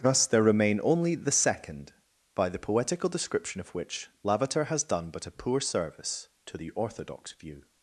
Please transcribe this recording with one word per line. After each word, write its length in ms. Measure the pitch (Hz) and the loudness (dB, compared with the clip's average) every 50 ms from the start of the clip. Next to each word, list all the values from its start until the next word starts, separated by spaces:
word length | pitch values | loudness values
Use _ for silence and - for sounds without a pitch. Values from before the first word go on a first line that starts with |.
thus 260 | - 127 135 - - | 4 4 4 4 2
there 160 | - - 113 110 | 4 4 6 8
remain 360 | 110 107 107 107 104 104 104 - | 8 6 6 4 4 4 2 4
only 320 | 120 160 170 170 170 170 | 4 4 4 2 0 0
the 160 | - - 139 | 0 0 0
second, 600 | - - - 135 - - - - 78 71 71 - _ _ _ _ _ _ _ _ _ | 2 4 2 2 0 -2 -8 -12 -12 -12 -14 -16 _ _ _ _ _ _ _ _ _
by 140 | - 95 92 | 0 0 0
the 100 | 90 95 | 0 -6
poetical 500 | - - 104 117 117 - 180 175 - - | -2 0 0 2 2 0 -2 -2 -2 -4
description 500 | - - - - - 85 - - - 95 | -2 -4 -4 -2 -2 -4 -4 -4 -10 -10
of 140 | 87 - - | -10 -8 -8
which 360 | 90 80 - - - - - _ _ - | -8 -6 -6 -10 -12 -12 -16 _ _ 0
Lavater 420 | 101 104 107 135 135 - 156 151 | 0 2 2 2 0 0 -2 0
has 180 | - 160 147 - | 0 -2 -4 0
done 280 | - 101 85 85 82 | 0 -2 -2 -2 -6
but 160 | 78 85 - | -10 -10 -10
a 40 | 85 | -10
poor 280 | - - - 120 127 139 | -14 -6 -4 -2 -2 0
service 720 | 135 - - 101 85 76 - - - - - - - _ _ _ _ | -2 0 -2 -2 -2 -2 -6 -10 -8 -8 -8 -8 -10 _ _ _ _
to 120 | - - | -14 -12
the 160 | 78 80 80 | -10 -10 -8
orthodox 600 | - - 110 113 - - - - 67 - - - - | -4 -4 -4 -4 -4 -10 -12 -12 -14 -14 -14 -18 -18
view. 320 | _ - 80 73 71 - _ _ _ | _ -16 -16 -16 -16 -20 _ _ _